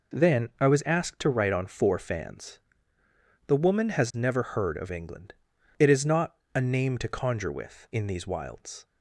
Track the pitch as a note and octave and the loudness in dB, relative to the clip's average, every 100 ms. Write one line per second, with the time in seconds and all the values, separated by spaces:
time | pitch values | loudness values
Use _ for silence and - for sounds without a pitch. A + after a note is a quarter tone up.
0 | _ B2 E3+ B2+ A#2 _ C#3 C#3+ D3+ E3+ | _ 2 4 4 0 _ 4 4 2 -2
1 | - _ D#3 A#2+ G2+ F#2 G2 - G#2 F2+ | -2 _ 0 2 2 0 -4 0 2 2
2 | - E2+ - - - - _ _ _ _ | -4 -8 -8 -14 -20 -20 _ _ _ _
3 | _ _ _ _ - C#3+ F3 G3+ A3+ F#3+ | _ _ _ _ 0 2 4 2 0 0
4 | A#2+ A#2+ B2 B2 A#2+ A#2 F#2 D2+ F#2 F2 | -2 0 -2 -2 -2 -2 -2 -4 -8 -8
5 | E2 - F#2 - _ _ _ _ C#3+ C3+ | -10 -14 -18 -20 _ _ _ _ 6 6
6 | D3 D#3+ E3 _ _ C3+ B2+ B2+ C3 B2 | 4 0 0 _ _ -2 0 0 -2 -2
7 | A2 - B2+ A2+ F#2 C#2 A1 - - A2+ | -6 -4 -4 -2 -4 -6 -10 -16 -8 -6
8 | G#2 F2+ F#2 F2 C2 A1+ - - _ _ | -4 -6 -4 -6 -6 -14 -18 -18 _ _